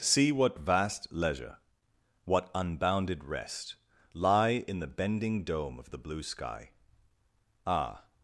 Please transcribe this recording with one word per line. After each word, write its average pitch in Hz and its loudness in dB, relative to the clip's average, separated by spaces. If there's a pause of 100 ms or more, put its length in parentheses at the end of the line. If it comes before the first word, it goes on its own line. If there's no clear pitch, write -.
See 143 4
what 131 4
vast 92 2
leisure, 73 -2 (640)
what 92 0
unbounded 90 0
rest, - -8 (400)
Lie 104 4
in 95 -4
the 71 -6
bending 104 -2
dome 73 -4
of - -16
the 69 -10
blue 76 -8
sky: 57 -10 (960)
Ah! 71 -2 (180)